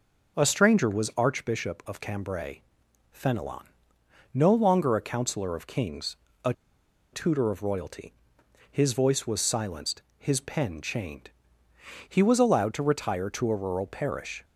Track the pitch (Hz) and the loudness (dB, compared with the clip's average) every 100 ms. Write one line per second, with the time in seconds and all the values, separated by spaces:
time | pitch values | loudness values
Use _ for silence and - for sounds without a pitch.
0 | _ _ _ - 143 - 208 226 117 101 | _ _ _ 0 0 6 6 6 4 0
1 | 107 - 123 139 - 113 101 85 - 98 | -2 2 0 0 -6 -4 -6 -8 -12 -10
2 | - 101 98 92 71 69 _ _ _ _ | -8 -8 -6 -6 -6 -12 _ _ _ _
3 | _ - 135 113 69 64 - _ _ _ | _ -4 -2 -2 -6 -12 -18 _ _ _
4 | _ _ _ 131 165 226 208 185 147 107 | _ _ _ 4 4 6 4 4 4 0
5 | - 120 123 - 95 82 - - 104 73 | 0 -4 -4 -4 -4 -6 -4 -4 -4 -6
6 | - - _ _ 127 120 _ _ _ _ | -10 -12 _ _ -4 -4 _ _ _ _
7 | _ - 175 143 113 95 104 98 76 - | _ -4 0 2 0 0 -2 -4 -6 -14
8 | - _ _ _ _ _ _ - 143 120 | -18 _ _ _ _ _ _ 0 0 4
9 | 131 139 - 104 - 113 104 80 - - | 2 2 -2 -2 0 -2 -4 -6 -6 -6
10 | _ _ - 135 - - 120 80 - 123 | _ _ -2 -2 -2 -4 -4 -4 -6 -6
11 | 87 71 - _ _ _ _ _ - - | -8 -12 -18 _ _ _ _ _ -20 -20
12 | - - 202 247 240 135 104 131 147 143 | -2 2 4 6 6 4 2 0 0 0
13 | - 92 95 - 117 104 95 92 98 - | 0 -2 -4 -2 0 0 0 -2 -4 -4
14 | 143 67 - - _ | -4 -4 -8 -14 _